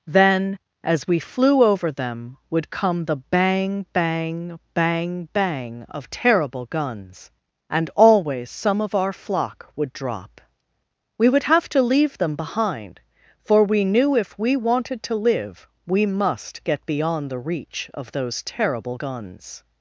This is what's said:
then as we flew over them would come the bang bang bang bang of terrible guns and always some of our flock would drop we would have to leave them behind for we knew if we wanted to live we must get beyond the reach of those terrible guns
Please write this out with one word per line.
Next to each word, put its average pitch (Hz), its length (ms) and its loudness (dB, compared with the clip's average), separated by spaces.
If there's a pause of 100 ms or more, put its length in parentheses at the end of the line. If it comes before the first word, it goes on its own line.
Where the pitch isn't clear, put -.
then 190 500 4 (260)
as 160 240 0
we 175 120 2
flew 262 440 4
over 196 280 2
them 123 460 -8 (120)
would 160 220 -2
come 175 340 -2
the 151 100 0
bang 190 800 0
bang 165 640 -4 (160)
bang 170 580 -2
bang 131 580 -4
of 139 200 -12
terrible 151 560 0
guns 113 640 -8 (380)
and 160 260 -2
always 160 540 4
some 208 300 0
of 214 160 -4
our 190 180 0
flock 151 600 -6
would 147 180 -4
drop 110 460 -8 (760)
we 233 120 6
would 269 140 2
have 330 260 2
to 277 120 2
leave 277 360 2
them 156 180 -2
behind 156 680 -4 (420)
for 214 200 4
we 208 200 2
knew 247 320 2
if 208 240 -2
we 240 160 2
wanted 240 480 -2
to 233 120 -4
live 180 520 -2 (180)
we 196 200 2
must 190 580 -2
get 147 220 -2
beyond 151 460 -2
the 127 80 -6
reach 143 560 -8
of 131 160 -10
those 127 320 -4
terrible 123 560 -4
guns 117 680 -12 (180)